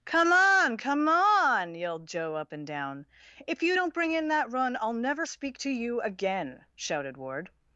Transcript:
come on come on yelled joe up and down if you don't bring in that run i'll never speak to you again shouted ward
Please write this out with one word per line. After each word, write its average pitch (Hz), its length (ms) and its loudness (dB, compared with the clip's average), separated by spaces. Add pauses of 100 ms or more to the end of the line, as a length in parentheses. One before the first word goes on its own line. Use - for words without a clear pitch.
come 339 300 4
on 370 440 6
come 285 300 0
on 320 680 4
yelled 165 320 -4
joe 165 260 -4
up 156 180 -6
and 151 140 -8
down 139 400 -6 (400)
if - 160 -4
you 359 160 2
don't 370 180 0
bring 330 200 -2
in 320 160 -2
that 294 240 0
run 254 280 -2
i'll 220 120 -2
never 277 340 -2
speak 277 360 -10
to 277 100 -4
you 240 300 -4
again 185 760 -4
shouted 139 420 -6
ward 135 320 -8 (260)